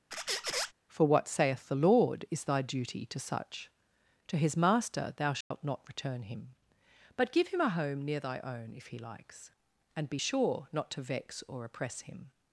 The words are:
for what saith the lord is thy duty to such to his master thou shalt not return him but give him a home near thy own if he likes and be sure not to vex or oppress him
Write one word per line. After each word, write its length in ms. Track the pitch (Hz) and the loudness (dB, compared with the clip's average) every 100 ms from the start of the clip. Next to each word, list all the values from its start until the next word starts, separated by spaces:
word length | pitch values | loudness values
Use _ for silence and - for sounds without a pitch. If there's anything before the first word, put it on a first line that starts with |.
| _ - - 381 - - - _ _ | _ -10 -6 -4 -2 -4 -4 _ _
for 180 | - 151 | 4 6
what 220 | 147 - | 6 4
saith 400 | - 143 131 - | 2 4 2 -2
the 60 | |
lord 500 | 139 165 240 165 170 - | 4 8 8 6 2 -4
is 140 | 165 | -4
thy 180 | - 139 | 0 0
duty 420 | 135 135 120 - - | 0 -2 -2 -6 -6
to 120 | 135 | -8
such 520 | - 131 - - - _ _ _ _ _ - | -4 -4 -4 -14 -16 _ _ _ _ _ -4
to 100 | 165 | 2
his 200 | 160 165 | 2 4
master 560 | 175 233 - - - - | 6 4 2 -4 -6 -2
thou 180 | 147 | -2
shalt 280 | 135 - 147 | -2 -6 -6
not 240 | 143 127 - | -4 -4 -8
return 360 | - 139 123 | -8 -6 -6
him 320 | 104 104 120 - _ _ _ - - | -8 -10 -12 -20 _ _ _ -20 -12
but 180 | - 254 | -2 2
give 160 | 330 349 | 2 2
him 120 | 359 | 2
a 80 | 285 | 2
home 340 | 170 143 139 | 2 0 -2
near 180 | 143 147 | -2 -2
thy 200 | 135 131 | -2 -6
own 340 | 131 120 113 | -6 -8 -10
if 120 | 120 - | -14 -12
he 120 | 117 | -10
likes 520 | 117 107 - - - _ _ _ _ | -10 -14 -16 -20 -20 _ _ _ _
and 140 | - 147 | -6 -4
be 100 | 139 | -2
sure 520 | - 269 214 131 143 | 0 2 2 0 -2
not 200 | 156 - | -4 -4
to 100 | - | -8
vex 400 | 131 127 - - - | -4 -6 -6 -14 -10
or 160 | 127 | -10
oppress 380 | 117 - 127 - | -10 -6 -6 -6
him 300 | - - 135 _ _ | -14 -16 -16 _ _